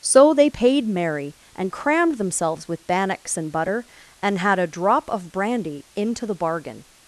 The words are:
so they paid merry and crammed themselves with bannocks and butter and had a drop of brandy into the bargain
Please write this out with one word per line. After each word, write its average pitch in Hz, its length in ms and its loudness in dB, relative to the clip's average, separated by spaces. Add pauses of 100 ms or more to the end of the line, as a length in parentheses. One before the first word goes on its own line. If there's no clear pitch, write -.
so 285 320 8
they 294 160 6
paid 254 400 2
merry 160 480 -2 (200)
and 185 160 -4
crammed 320 460 0
themselves 165 500 -4
with 170 200 -8
bannocks 190 500 -4
and 160 140 -6
butter 180 340 -4 (380)
and 202 160 0
had 190 180 2
a 180 80 0
drop 190 460 0
of 180 200 -8
brandy 190 540 -4 (100)
into 220 300 -4
the 208 80 -6
bargain 160 520 -6 (220)